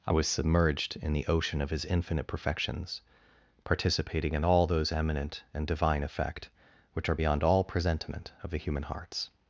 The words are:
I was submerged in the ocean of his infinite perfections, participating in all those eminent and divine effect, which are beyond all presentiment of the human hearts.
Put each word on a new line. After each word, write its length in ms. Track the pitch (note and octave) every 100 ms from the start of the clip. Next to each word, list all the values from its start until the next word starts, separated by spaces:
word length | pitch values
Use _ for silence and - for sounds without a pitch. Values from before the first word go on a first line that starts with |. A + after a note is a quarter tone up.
| -
I 60 |
was 160 | D#2+ D#2
submerged 680 | - D#2 E2 E2 C#2+ - -
in 160 | D#2
the 140 | D2+ -
ocean 340 | E2 - D2
of 100 | C#2+
his 140 | D#2
infinite 420 | D#2 F2 - D#2 -
perfections, 760 | - - D2+ - C#2+ F#2 - _ _ _ _ _ _ -
participating 680 | - F2+ - D#2+ D#2+ D2+
in 120 | D2 E2
all 200 | F2+ E2
those 280 | E2 D2+
eminent 500 | D#2+ D#2 D2 D2 - -
and 140 | D#2+ D2+
divine 360 | D#2+ D#2+ D2+
effect, 440 | D2 - C#2+ - - _ - _ _
which 160 | - -
are 80 |
beyond 300 | D2+ D#2 D2
all 200 | E2 F#2+
presentiment 720 | - F#2 E2+ D#2+ - D#2+ - -
of 60 | D#2+
the 80 | D#2+
human 260 | - C#2+
hearts. 460 | C#2+ - F2 - - _